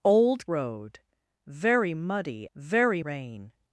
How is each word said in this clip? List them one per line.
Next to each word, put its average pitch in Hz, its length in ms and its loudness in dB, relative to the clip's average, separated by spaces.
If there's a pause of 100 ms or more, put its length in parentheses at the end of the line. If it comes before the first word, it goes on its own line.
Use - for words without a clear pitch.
(Old 233 460 4
Road 117 540 -6 (480)
very 185 460 0
muddy 160 640 -6
very 185 460 0
rain. 127 540 -10 (180)